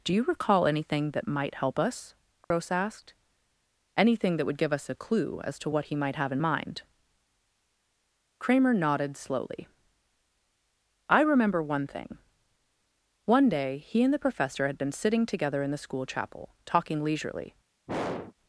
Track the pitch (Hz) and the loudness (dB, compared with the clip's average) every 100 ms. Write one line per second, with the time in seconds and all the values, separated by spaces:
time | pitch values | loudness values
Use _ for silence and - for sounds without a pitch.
0 | - 196 262 330 - 190 151 151 156 151 | 2 0 0 -2 4 4 4 0 -2 -2
1 | 151 - - 143 139 - 131 139 190 - | -2 -4 -4 -4 -4 -2 -2 0 -2 -4
2 | - _ _ _ _ 170 - 180 208 - | -16 _ _ _ _ -2 0 -2 -2 -8
3 | - _ _ _ _ _ _ _ _ - | -20 _ _ _ _ _ _ _ _ 4
4 | 220 226 196 160 131 143 156 143 - - | 4 4 2 2 -2 0 0 0 -4 -10
5 | - 220 139 87 - - 156 151 143 147 | -2 0 0 -4 -8 -6 -2 -2 -2 -2
6 | 143 139 139 131 160 147 - - - _ | -2 -2 -2 0 0 -2 -4 -12 -18 _
7 | _ _ _ _ _ _ _ _ _ _ | _ _ _ _ _ _ _ _ _ _
8 | _ _ _ _ - 262 254 220 151 143 | _ _ _ _ 2 4 4 4 2 0
9 | 143 139 - 131 - - - _ _ _ | -2 -6 -4 -4 -4 -10 -14 _ _ _
10 | _ _ _ _ _ _ _ _ _ _ | _ _ _ _ _ _ _ _ _ _
11 | - 208 302 277 214 180 151 143 143 - | 2 4 6 4 4 0 0 -2 -2 -8
12 | - - _ _ _ _ _ _ _ _ | -12 -18 _ _ _ _ _ _ _ _
13 | _ _ - 254 269 151 135 139 - 226 | _ _ 4 6 6 4 -2 -6 -2 2
14 | 254 285 277 - 135 - 139 139 139 - | 2 2 -2 -2 -4 0 -2 -2 -4 -2
15 | 214 226 226 185 147 139 139 143 - 131 | 0 0 0 -2 -2 -2 -2 -4 -6 -8
16 | 131 - 98 - - _ - 170 - 156 | -6 -6 -6 -10 -16 _ -2 -2 0 -4
17 | 151 151 - - - _ _ _ - - | -2 -4 -6 -8 -12 _ _ _ -8 -4
18 | - - - _ | -4 -6 -10 _